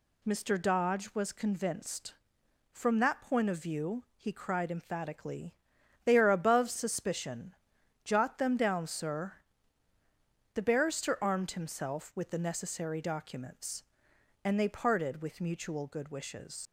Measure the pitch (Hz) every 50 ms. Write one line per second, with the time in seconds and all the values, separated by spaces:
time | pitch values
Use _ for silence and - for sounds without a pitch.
0 | _ _ _ _ _ 214 208 - - - 208 185 170 196 185 185 175 180 190 196
1 | 202 - _ 214 202 - - - - 214 202 165 190 180 156 - - - - -
2 | _ - - _ _ _ _ _ _ _ _ _ _ _ _ - - 240 233 220
3 | 233 277 311 - - - 262 240 220 208 180 160 147 170 156 147 151 170 214 247
4 | - _ _ _ - 220 185 - - - 185 180 175 165 170 170 - - 175 170
5 | 165 151 151 - - 151 143 143 156 170 _ _ _ _ _ _ _ _ _ _
6 | _ 240 240 233 226 202 202 185 165 220 233 240 247 233 - - - 220 - -
7 | - 196 170 - - 143 123 117 170 185 - _ _ _ _ _ _ _ _ _
8 | _ - 214 208 226 262 - - 269 254 254 240 240 208 190 175 165 160 - -
9 | - 160 147 151 175 190 - _ _ _ _ _ _ _ _ _ _ _ _ _
10 | _ _ _ _ _ _ _ _ _ _ _ 226 185 240 233 254 302 330 - -
11 | - - 262 - 208 196 190 185 185 - - 185 165 156 - - 151 135 139 156
12 | - - _ 190 175 - - 165 170 170 165 - - - - - 170 160 160 160
13 | 156 175 156 151 - - - 127 127 131 - _ - - - - _ _ _ _
14 | _ _ _ _ _ _ _ _ _ 196 202 208 208 202 - - - 240 226 180
15 | 160 135 131 160 160 156 - - 180 165 165 - - - 156 147 143 143 - 156
16 | 139 151 151 139 - - - 120 - - - - - _